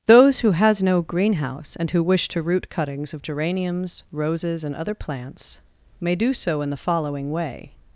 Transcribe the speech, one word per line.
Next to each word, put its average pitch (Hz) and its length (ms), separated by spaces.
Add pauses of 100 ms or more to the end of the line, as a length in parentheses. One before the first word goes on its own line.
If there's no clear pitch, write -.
Those 262 320
who 220 120
has 202 300
no 185 200
greenhouse 160 760
and 165 120
who 175 100
wish 180 280
to 170 120
root 175 280
cuttings 143 440
of 147 80
geraniums, 180 920
roses, 165 520
and 143 120
other 165 200
plants - 680 (380)
may 175 160
do 226 180
so 156 280
in 143 100
the 143 60
following 147 520
way. 151 420 (240)